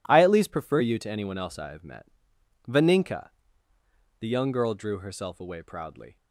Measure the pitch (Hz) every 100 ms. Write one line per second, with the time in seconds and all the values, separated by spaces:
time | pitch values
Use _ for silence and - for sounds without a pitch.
0 | - 151 180 214 202 151 - 143 120 113
1 | 107 107 101 95 90 - 76 76 80 57
2 | - _ _ _ _ _ - 131 165 185
3 | 175 92 - _ _ _ _ _ _ _
4 | _ _ 113 123 135 127 117 104 107 98
5 | 98 - 92 90 90 85 82 101 80 71
6 | 60 _ _